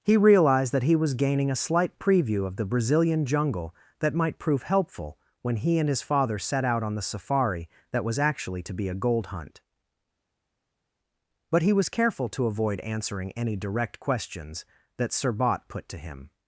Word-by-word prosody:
He 215 +1 +5
realized 160 - +7
that 135 -3 +1
he 165 +5 +5
was 155 -3 +1
gaining 140 +1 +1
a - - -1
slight 170 +7 0
preview 120 - +2
of 95 - -9
the 110 - -3
Brazilian 150 +8 +2
jungle 130 - -1 0.2
that 150 0 0
might 165 -2 -1
prove 145 -6 0
helpful 180 - -2 0.2
when 120 -1 -1
he 165 +10 +1
and 155 -2 +1
his 140 -4 0
father 135 -8 0
set 135 +3 -1
out 120 -2 +1
on 105 -1 -3
the 105 - -5
safari 100 -3 -2 0.2
that - - -1
was 115 +4 -2
actually 130 -12 -1
to 95 - -9
be 95 +1 -4
a 90 - -5
gold 115 0 0
hunt. 85 -7 -12 1.9
But 170 0 +3
he 205 +4 +4
was 195 -4 +3
careful 230 - 0
to 125 -3 -1
avoid 105 -3 -2
answering 105 -4 -5
any 115 -2 -3
direct 105 +4 -4
questions 85 - -5 0.3
that 120 -2 -2
Serbot 120 -4 0
put - - -10
to - - -10
him. 70 -4 -14
125 Hz, 180 wpm, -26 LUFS, 105-150 Hz, 1.9 s, realized